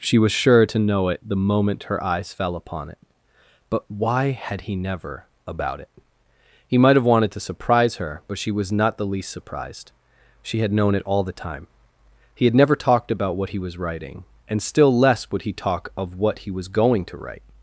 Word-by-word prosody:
She 120 - +3
was 110 -2 +5
sure 120 -1 +6
to 110 +1 0
know 100 -3 +1
it 90 - -3
the 100 - -5
moment 100 +1 0
her - - -2
eyes - - -3
fell 90 -2 -4
upon 85 - -10
it. - - -19 0.7
But - - -2
why 115 +6 0
had 100 -6 -7
he 100 0 -6
never 90 -7 -8 0.2
about - - -6
it? - - -19 0.8
He 125 - +1
might 130 +2 +8
have 135 - +5
wanted 115 -3 +4
to - - -10
surprise 120 -1 +1
her, 75 -4 -8
but 100 - -8
she 110 - -4
was 105 -2 -3
not 110 0 +1
the 105 - -4
least 95 -1 -5
surprised. - - -11 0.5
She 115 - -5
had 110 -2 0
known 105 -1 +2
it 100 - -2
all 100 0 0
the 95 - -8
time! - - -11 0.7
He - - 0
had 120 0 +4
never 140 +2 +6
talked 120 -1 +2
about 100 -5 -2
what 95 0 -4
he 100 - -6
was 90 -2 -8
writing, 85 -3 -8 0.2
and 105 -2 -3
still 140 -1 +5
less 125 -2 +4
would - - -3
he - - -5
talk - - -5
of 95 -2 -7
what 105 +3 -1
he 100 - -10
was 95 -1 -8
going 110 0 +2
to - - -14
write. - - -13
105 Hz, 215 wpm, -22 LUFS, 95-115 Hz, 0.8 s, might